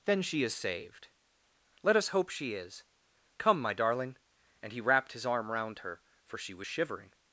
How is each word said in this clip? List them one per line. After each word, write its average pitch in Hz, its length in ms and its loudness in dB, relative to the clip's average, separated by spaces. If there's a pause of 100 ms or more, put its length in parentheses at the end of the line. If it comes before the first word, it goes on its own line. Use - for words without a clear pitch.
"Then 202 160 4
she 160 220 0
is 113 100 0
saved." - 560 -6 (720)
"Let 208 120 6
us 202 140 2
hope 185 200 2
she 127 260 -6
is. 90 280 -10 (540)
Come, 202 240 4
my 110 120 0
darling!" 120 440 0 (440)
and 107 120 -10
he 120 80 -6
wrapped 127 320 4
his 120 120 -8
arm 117 260 0
round 110 280 -4
her, 87 220 -10 (220)
for - 140 -12
she - 160 -10
was 95 140 -10
shivering. - 480 -4 (200)